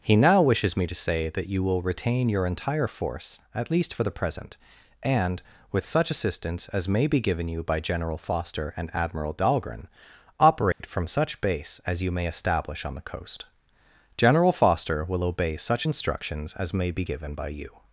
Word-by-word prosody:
He 110 - +4
now 175 - +8
wishes 115 - +3
me 90 -2 0
to 90 - -6
say 80 -2 +1
that 80 +3 -6
you 95 -1 -1
will 95 -1 0
retain 120 +7 0
your 100 -4 0
entire 115 - -2
force, - - -4
at 120 +6 -5
least 170 0 +1
for 115 - -1
the 100 - -3
present, - - -5 0.5
and, 90 -10 0 0.3
with - - -1
such - - +3
assistance 85 +1 +2
as 100 -2 -1
may 110 +9 +2
be 145 -3 +2
given 85 -5 -2
you 80 0 -6
by 80 -1 -2
General 80 -1 -3
Foster 85 -3 -4
and 80 0 -7
Admiral 80 -3 -3
Dahlgren, - - -1 0.5
operate - - +4
from - - -4
such - - +2
base - - 0
as 90 0 -1
you 95 -1 -2
may 90 -1 -3
establish 80 - -1
on - - -7
the - - -11
coast. - - -8 0.7
General 165 +10 +6
Foster 80 - +3
will 90 0 -3
obey 85 -3 -2
such 120 - +2
instructions 75 - 0
as 95 -1 -4
may 90 -2 -1
be 90 +2 -4
given 75 -4 -7
by 70 - -7
you. 75 0 -12
90 Hz, 185 wpm, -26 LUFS, 85-110 Hz, 0.7 s, now